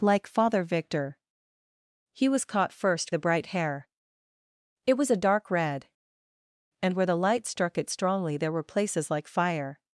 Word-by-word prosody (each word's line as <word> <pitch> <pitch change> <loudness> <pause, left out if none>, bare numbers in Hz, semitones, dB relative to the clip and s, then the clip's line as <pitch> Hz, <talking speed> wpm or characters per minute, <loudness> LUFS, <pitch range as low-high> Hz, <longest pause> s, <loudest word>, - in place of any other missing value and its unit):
Like 200 -1 +4
Father 225 -4 +2
Victor, 160 -5 -3 0.9
he 265 - +2
was 270 -2 +2
caught 190 -3 0
first 180 -4 0
the 170 - 0
bright 165 -1 +1
hair. 150 -6 -3 1.0
It 260 +1 +5
was 290 -2 +2
a 240 - +6
dark 200 +2 +2
red, 155 -7 -1 1.0
and 185 -1 +1
where 190 0 +3
the 180 -2 +2
light 220 +6 +2
struck 175 -3 -2
it 160 - -2
strongly 185 -6 -1
there 160 0 -1
were 160 -1 -3
places 185 -3 -1
like 150 -1 -2
fire. 150 -6 -2
175 Hz, 160 wpm, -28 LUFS, 160-200 Hz, 1.0 s, a